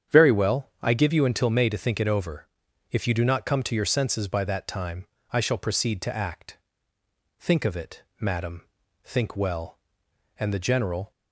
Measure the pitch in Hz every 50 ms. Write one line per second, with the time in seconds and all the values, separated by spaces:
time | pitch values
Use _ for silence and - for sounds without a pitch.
0 | _ _ - 156 165 147 113 101 98 98 117 139 - _ _ _ - 117 120 113
1 | 147 147 160 156 139 127 117 - 131 117 113 123 123 113 104 98 - 123 104 -
2 | 107 107 107 101 92 85 76 73 - _ _ _ _ _ _ _ _ _ - 113
3 | - 123 113 110 120 123 131 123 - - 147 135 127 - - 107 101 - - 143
4 | 135 123 - 113 104 95 - 101 98 92 98 95 - - - 98 90 87 85 90
5 | 92 _ _ _ _ _ - 123 113 - 117 104 - 113 101 - - 120 110 92
6 | - - - 107 101 87 82 _ - - - _ _ _ _ _ _ _ _ _
7 | _ _ _ _ _ _ _ _ - - 175 160 - 107 85 87 78 - - -
8 | _ _ _ _ 110 101 90 87 85 85 87 85 _ _ _ _ _ _ _ _
9 | _ - - 131 113 - - 101 98 92 87 82 82 - - _ _ _ _ _
10 | _ _ _ _ _ _ _ - 110 104 101 95 92 123 127 127 110 92 87 90
11 | 98 - _ _ _ _